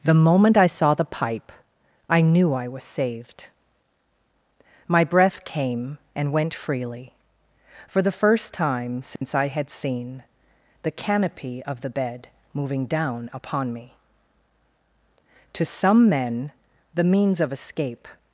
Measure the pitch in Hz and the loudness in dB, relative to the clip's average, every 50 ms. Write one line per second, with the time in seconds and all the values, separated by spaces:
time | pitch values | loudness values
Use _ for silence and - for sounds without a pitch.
0 | - 151 160 160 160 165 175 190 202 220 220 214 185 170 - - 165 147 151 151 | 4 4 6 6 6 6 6 6 6 6 8 6 6 4 4 2 2 2 2 2
1 | 160 _ - - 131 117 117 107 _ - - - _ _ _ _ _ _ _ _ | -2 _ -4 -6 -4 -4 -4 -8 _ -16 -20 -20 _ _ _ _ _ _ _ _
2 | _ - 165 170 165 160 165 175 185 160 135 127 123 123 131 131 - - - - | _ 0 2 4 4 4 4 4 4 2 0 -2 -4 -6 -10 -12 -14 -10 -6 -4
3 | 135 123 117 113 120 - _ - - - _ _ _ _ _ _ _ _ _ _ | -4 -4 -4 -8 -14 -18 _ -20 -20 -20 _ _ _ _ _ _ _ _ _ _
4 | _ _ _ _ _ _ _ _ _ _ _ _ _ _ _ _ _ - 175 170 | _ _ _ _ _ _ _ _ _ _ _ _ _ _ _ _ _ 0 2 2
5 | 165 - 170 180 185 190 - - - - - 151 135 127 123 120 120 135 147 - | 2 4 4 4 4 4 2 -4 -18 -10 -6 -4 -4 -2 -4 -4 -6 -8 -12 -14
6 | _ _ _ 147 147 143 139 156 156 165 - - - - 143 127 123 120 120 120 | _ _ _ -4 -4 -2 0 -2 -2 -2 -6 -10 -6 -6 -4 -4 -6 -8 -10 -14
7 | 127 127 _ _ _ _ _ _ _ _ _ _ _ _ - - - _ - 190 | -16 -20 _ _ _ _ _ _ _ _ _ _ _ _ -20 -20 -20 _ -2 0
8 | 170 196 185 - - 208 226 226 - - - - 170 147 131 123 123 123 123 127 | 0 0 0 2 2 2 2 2 -2 -10 -6 -2 -2 -2 -2 -2 -4 -6 -8 -8
9 | 127 - - - 131 - - 139 139 139 127 151 143 - - - - 139 127 120 | -10 -12 -10 -12 -10 -4 -2 -2 -2 -2 -4 -6 -6 -6 -10 -8 -6 -4 -4 -4
10 | 123 123 131 131 - _ _ _ _ _ _ _ _ _ _ _ - 165 - - | -8 -10 -14 -16 -18 _ _ _ _ _ _ _ _ _ _ _ -8 -8 -6 -6
11 | - - 208 208 202 170 - - - 127 123 127 - - 139 120 - 135 - 139 | -4 -2 0 0 0 -2 -4 -8 -10 -10 -10 -8 -8 -8 -8 -6 -8 -6 -4 -4
12 | 131 120 120 127 - - _ _ _ _ _ 143 143 131 139 135 131 123 156 156 | -4 -4 -6 -12 -18 -20 _ _ _ _ _ -6 -4 -4 -4 -4 -2 -2 -2 -2
13 | 160 139 120 117 117 120 - 131 - - - 139 131 123 117 117 120 127 _ _ | -2 -4 -4 -6 -10 -12 -14 -14 -10 -8 -6 -6 -4 -6 -8 -10 -12 -18 _ _
14 | _ _ _ _ _ _ _ _ _ _ _ _ _ _ _ _ _ _ _ _ | _ _ _ _ _ _ _ _ _ _ _ _ _ _ _ _ _ _ _ _
15 | _ _ _ _ _ _ _ _ _ _ - - 165 - - - - 190 214 233 | _ _ _ _ _ _ _ _ _ _ -6 -6 -6 -6 -4 0 2 4 6 6
16 | 240 220 160 135 127 120 117 117 135 147 _ _ _ _ _ _ _ _ _ 165 | 6 4 4 2 -2 -4 -4 -6 -8 -10 _ _ _ _ _ _ _ _ _ 0
17 | 170 175 185 196 202 196 190 165 165 127 135 - - - - - 147 127 117 _ | 2 2 4 4 2 2 2 0 -2 -2 -4 -10 -12 -12 -6 -6 -6 -6 -6 _
18 | _ - - _ _ _ | _ -20 -20 _ _ _